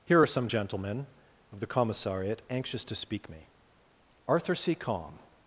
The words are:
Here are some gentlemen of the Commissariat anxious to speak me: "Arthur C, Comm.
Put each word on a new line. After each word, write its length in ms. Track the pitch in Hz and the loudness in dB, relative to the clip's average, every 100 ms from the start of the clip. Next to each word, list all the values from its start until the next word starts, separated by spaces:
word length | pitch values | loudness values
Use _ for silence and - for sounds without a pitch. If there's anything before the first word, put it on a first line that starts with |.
Here 180 | - 170 | 6 6
are 60 | 151 | 8
some 220 | 135 120 | 4 0
gentlemen 600 | 113 101 98 98 113 139 - - _ _ | 0 0 -4 -4 -4 -8 -16 -20 _ _
of 80 | 98 | -10
the 60 | 110 | -2
Commissariat 760 | 131 113 - 104 95 95 110 - | 2 2 0 -2 -2 -2 -4 -4
anxious 360 | 127 - 120 - | -6 -4 -8 -6
to 80 | |
speak 340 | 107 - 104 - | -8 -6 -8 -8
me: 200 | 80 - _ _ _ _ _ _ _ - | -18 -20 _ _ _ _ _ _ _ 0
"Arthur 280 | 160 170 | 0 2
C, 220 | 175 - 160 | -2 0 -2
Comm. 420 | - 95 76 76 - _ | -2 -4 -6 -16 -20 _